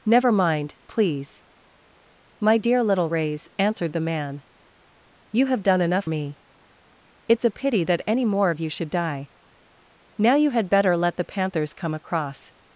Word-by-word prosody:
"Never 240 +3 +5
mind, 160 -8 +1
please, 155 -10 -2 1.0
my 220 0 +5
dear 240 +2 +2
little 195 -6 +2
rays!" 155 -2 -3
answered 195 -6 0
the 165 - -1
man. 150 -3 -4 0.9
"You 245 +5 +3
have 255 -5 -1
done 190 -1 +3
enough 180 +3 +1
me! 150 -3 -5 0.9
It's 230 +1 +3
a 230 - +1
pity 245 -10 0
that 175 -1 +1
any 240 +4 +1
more 200 -4 +2
of 165 - -5
you 160 -1 -3
should 155 0 -3
die. 150 -6 -3 0.9
Now 230 +5 +5
you 295 0 +4
had 230 -6 0
better 195 -2 +4
let 175 0 0
the 180 - -5
panthers 185 -6 -2
come 165 -3 -5
across." 155 -3 -5
180 Hz, 160 wpm, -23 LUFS, 160-215 Hz, 1.0 s, Never